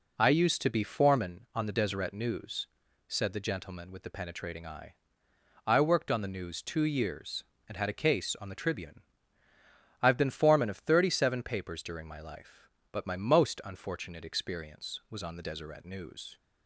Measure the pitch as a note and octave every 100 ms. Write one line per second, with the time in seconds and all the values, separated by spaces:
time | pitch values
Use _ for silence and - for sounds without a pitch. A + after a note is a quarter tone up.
0 | _ - A2+ D#3 F3 - C3+ A2+ G2+ -
1 | C#3+ C#3 F2+ F2 - A#2 G#2+ G#2 G#2 G2
2 | F#2 G2+ A#2+ F#2+ - - - _ _ _
3 | _ - G#2 G2+ G2 F#2+ - F2+ F2 F#2
4 | - - F2 E2 E2+ E2 E2 D2+ D2+ _
5 | _ _ _ _ _ _ - B2 D3+ E3+
6 | - A#2+ G2 F#2 F2 - - D#3 D#3 C#3+
7 | G#2 D2 - - _ _ - - G#2 -
8 | D#3 A2+ - - G2 F#2 E3 B2+ D#2 -
9 | _ _ _ _ _ _ _ _ _ _
10 | B2+ B2 C#3 - D#3 D3+ A2+ G2 - E3
11 | F#3 - C3+ B2 - G#2+ F2+ E2 - E2
12 | D#2+ D#2 D#2 D#2 - - _ _ _ G#2
13 | F#2+ F#2 G#2+ D#3+ C#3+ - G2 F#2 - F2
14 | - E2+ D#2+ - - F2 D#2 D2+ - -
15 | _ G#2+ F2 E2+ E2 D#2 D#2 D#2 F2 F#2+
16 | D#2 - - - _ _